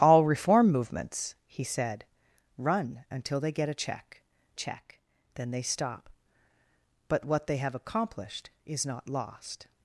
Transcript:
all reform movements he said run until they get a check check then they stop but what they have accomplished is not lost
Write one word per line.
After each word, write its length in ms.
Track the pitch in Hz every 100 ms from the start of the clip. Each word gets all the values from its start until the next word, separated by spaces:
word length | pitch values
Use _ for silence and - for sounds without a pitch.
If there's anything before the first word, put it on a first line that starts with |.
all 240 | 151 160
reform 460 | 151 143 - 220 226
movements 640 | 135 117 - - - - -
he 180 | _ -
said 420 | 127 - 120 107 - _ _ _ _ -
run 480 | 131 196 131 120 -
until 280 | 135 - 139
they 120 | 156
get 180 | 151 151
a 60 |
check 480 | 147 - - _ - _ _ _
check 460 | - - - - - _ _ _ -
then 140 | 120
they 120 | 123
stop 480 | 123 - 135 113 - - _ _ _ _ _ _ _ _ _
but 160 | 156
what 240 | 139 151 -
they 80 | 139
have 180 | 135
accomplished 760 | 123 - 220 226 - 95 - - _ -
is 200 | 147 143
not 220 | 120 -
lost 600 | 135 110 - - - - _